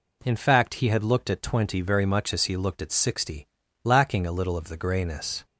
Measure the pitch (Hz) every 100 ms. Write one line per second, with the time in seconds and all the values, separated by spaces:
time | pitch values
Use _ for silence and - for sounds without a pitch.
0 | _ _ 127 117 - 127 117 - 120 110
1 | 107 123 - 95 - 117 104 95 90 101
2 | 98 101 - - - 92 95 - 90 -
3 | 123 - - 76 - _ _ _ 117 127
4 | 135 101 85 90 92 87 80 80 90 92
5 | 87 78 - - -